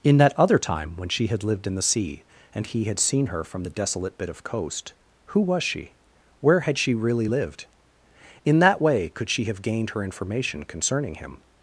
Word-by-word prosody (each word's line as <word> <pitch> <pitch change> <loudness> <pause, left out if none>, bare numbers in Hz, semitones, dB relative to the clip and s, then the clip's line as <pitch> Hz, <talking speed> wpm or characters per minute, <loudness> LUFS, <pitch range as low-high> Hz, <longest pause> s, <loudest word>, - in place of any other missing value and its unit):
In 145 -1 +7
that 140 -1 +8
other - - +7
time 80 +1 -4
when 90 0 -9
she 115 +5 +1
had 115 -1 -3
lived 105 -2 -2
in 95 - -4
the 95 - -4
sea, - - +1 0.3
and 105 - -4
he 110 +1 -3
had 105 -2 -4
seen 135 +5 +3
her 80 -7 -5
from 90 +3 -9
the 90 - -7
desolate 95 -2 -4
bit - - -6
of - - -13
coast, - - -6 0.3
who 205 - +2
was 180 -4 +1
she? - - -4 0.5
Where 160 +6 +6
had 145 -2 -1
she 130 -2 +2
really 115 0 0
lived? 110 - -3 0.8
In 150 +2 +5
that 185 -2 +7
way 155 -1 +3
could 115 -6 -8
she 120 - +1
have 110 -3 -5
gained 110 0 -2
her 105 -1 -5
information 100 - -5
concerning 130 - -2
him? - - -15
110 Hz, 210 wpm, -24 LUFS, 95-140 Hz, 0.8 s, that